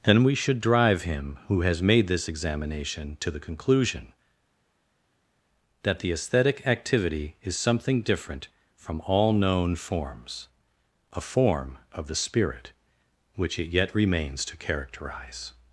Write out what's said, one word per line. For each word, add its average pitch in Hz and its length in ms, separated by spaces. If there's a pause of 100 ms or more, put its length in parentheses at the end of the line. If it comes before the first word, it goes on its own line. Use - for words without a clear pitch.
And 110 220
we 139 100
should 131 260
drive 113 420
him 71 340 (100)
who 95 140
has 85 200
made 104 260
this 90 220
examination 76 920
to - 100
the 76 100
conclusion, 98 720 (1700)
that 95 180
the 90 120
aesthetic 127 540
activity 85 760
is 92 160
something 120 440
different 82 460 (280)
from 80 300
all 104 260
known 92 440
forms, - 720 (640)
a 87 100
form 76 560 (140)
of 78 160
the 67 80
spirit, - 560 (640)
which 87 220
it 82 120
yet 92 260
remains 85 500
to - 120
characterize. - 960 (200)